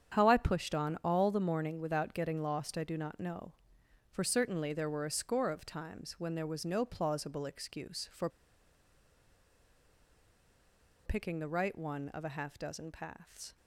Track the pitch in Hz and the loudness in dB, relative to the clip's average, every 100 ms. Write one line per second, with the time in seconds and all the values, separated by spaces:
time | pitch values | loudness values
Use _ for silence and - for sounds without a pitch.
0 | _ - 214 240 - 175 - 156 151 160 | _ 6 8 8 6 2 2 0 0 0
1 | 170 175 202 202 180 160 156 165 160 156 | 4 6 6 4 2 2 0 -2 0 0
2 | 156 - 160 160 151 147 147 170 160 160 | 0 -2 0 0 0 -2 -2 -6 -2 -2
3 | 151 - 180 170 - - _ - _ - | -4 -4 -6 -6 -10 -16 _ -20 _ -20
4 | _ - 180 247 247 180 151 151 156 151 | _ -2 2 2 2 0 0 0 -2 -2
5 | 151 - - 240 233 156 - 165 160 - | -2 -4 0 0 2 -2 -8 -10 -10 -10
6 | - - 170 165 156 156 170 196 247 - | -12 -6 -4 -2 -2 -4 -2 0 0 0
7 | 160 151 147 143 139 - - 156 - - | 0 0 -2 -6 -6 -8 -12 -10 -10 -8
8 | - - 170 _ _ _ _ _ _ _ | -10 -4 -6 _ _ _ _ _ _ _
9 | _ _ _ _ _ _ _ _ _ _ | _ _ _ _ _ _ _ _ _ _
10 | _ _ _ _ _ _ _ _ _ _ | _ _ _ _ _ _ _ _ _ _
11 | - 220 185 165 151 170 196 - 156 143 | -2 0 0 -2 0 2 2 0 -4 -2
12 | 139 151 160 147 147 - 151 147 160 - | -4 -4 -4 -4 -6 -6 -6 -6 -10 -8
13 | 160 - 175 - - - | -10 -10 -18 -14 -14 -14